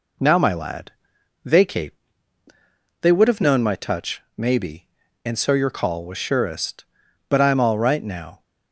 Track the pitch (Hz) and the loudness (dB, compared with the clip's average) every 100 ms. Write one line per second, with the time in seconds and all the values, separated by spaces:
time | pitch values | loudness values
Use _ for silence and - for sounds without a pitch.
0 | _ _ 135 175 135 85 78 73 - _ | _ _ 2 4 2 0 -6 -10 -14 _
1 | _ _ _ _ 127 160 190 90 76 _ | _ _ _ _ 2 2 4 -2 -8 _
2 | _ _ _ _ _ _ _ _ _ _ | _ _ _ _ _ _ _ _ _ _
3 | 170 175 220 214 156 135 113 95 - 87 | 2 4 4 4 2 2 2 -2 -4 -4
4 | - - _ - 117 127 90 80 _ _ | -6 -14 _ -6 -2 -2 -2 -10 _ _
5 | _ _ 113 113 - 139 135 - 90 85 | _ _ -8 -4 0 0 -2 -2 -4 -4
6 | 85 95 - 131 98 80 - - _ _ | -8 -10 -4 -2 -2 -4 -10 -12 _ _
7 | _ _ _ 139 139 135 120 107 117 151 | _ _ _ 0 2 2 0 0 0 -2
8 | 107 90 80 - _ _ _ | -6 -10 -12 -20 _ _ _